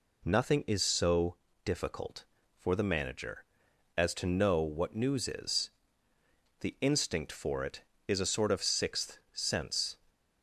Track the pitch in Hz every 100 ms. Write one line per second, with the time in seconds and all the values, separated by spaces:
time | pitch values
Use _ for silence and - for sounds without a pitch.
0 | _ _ 85 104 - 147 - 101 - -
1 | 87 85 87 - _ _ - 87 78 -
2 | - - - _ _ _ - 92 104 80
3 | 65 - 58 - - _ _ _ _ -
4 | 87 - 90 90 101 82 78 76 85 110
5 | 131 139 - - - - - _ _ _
6 | _ _ _ _ _ _ 98 - 139 147
7 | - 85 71 - - 67 67 - _ _
8 | - 98 92 - 107 95 - - 90 -
9 | - - _ - - 92 67 - - -
10 | _ _ _ _